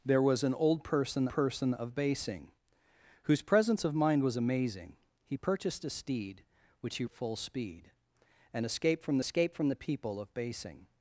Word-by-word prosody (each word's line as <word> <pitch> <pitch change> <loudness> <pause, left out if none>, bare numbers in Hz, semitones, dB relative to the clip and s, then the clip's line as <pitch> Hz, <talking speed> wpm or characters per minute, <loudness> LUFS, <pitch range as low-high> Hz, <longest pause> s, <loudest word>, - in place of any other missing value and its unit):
There 135 0 +5
was 135 0 +4
an 130 -2 +2
Old 160 0 +3
Person 135 -3 +1
Person 130 -1 +1
of 120 0 -6
Basing, 140 -1 -2 0.7
Whose 150 -2 +4
presence 215 0 +4
of 155 -2 0
mind 155 -2 +4
was 130 -3 +1
amazing; 120 -7 -1 0.3
He 140 - -5
purchased 185 +2 -2
a 150 - -4
steed, 105 -9 -5 0.4
which - - -5
he - - -2
at 120 - -6
full 115 -3 -5
speed, 110 -6 -7 0.6
And 115 0 -2
escaped 160 +8 +1
from 140 -4 +2
escaped 170 +6 +1
from 150 -4 +2
the 135 - -1
people 115 -10 -5
of 100 -1 -11
Basing. 120 0 -7
135 Hz, 175 wpm, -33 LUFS, 120-155 Hz, 0.7 s, There